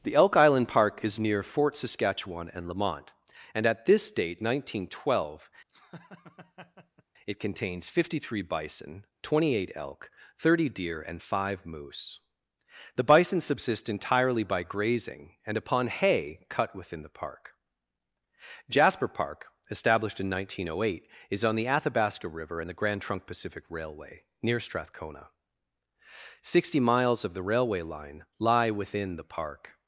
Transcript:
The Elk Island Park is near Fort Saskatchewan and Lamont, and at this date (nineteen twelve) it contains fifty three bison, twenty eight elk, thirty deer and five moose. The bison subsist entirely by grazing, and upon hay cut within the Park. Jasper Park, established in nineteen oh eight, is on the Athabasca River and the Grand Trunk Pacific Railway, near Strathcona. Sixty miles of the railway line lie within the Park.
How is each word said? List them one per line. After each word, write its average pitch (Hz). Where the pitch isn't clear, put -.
The 123
Elk 180
Island 143
Park 107
is 104
near 104
Fort 147
Saskatchewan 95
and 87
Lamont, 87
and 110
at 113
this 208
date 85
(nineteen 113
twelve) 85
it 104
contains 92
fifty 170
three 110
bison, 80
twenty 156
eight 98
elk, 71
thirty 165
deer 85
and 82
five 98
moose. 73
The 127
bison 165
subsist -
entirely 123
by 92
grazing, 101
and 107
upon 123
hay 101
cut -
within 85
the -
Park. -
Jasper 143
Park, -
established 110
in 98
nineteen 95
oh 90
eight, 98
is 101
on 110
the 113
Athabasca 117
River 80
and 82
the 87
Grand 104
Trunk 95
Pacific -
Railway, 78
near 117
Strathcona. 78
Sixty -
miles 120
of 90
the 92
railway 107
line 76
lie 117
within 101
the 80
Park. -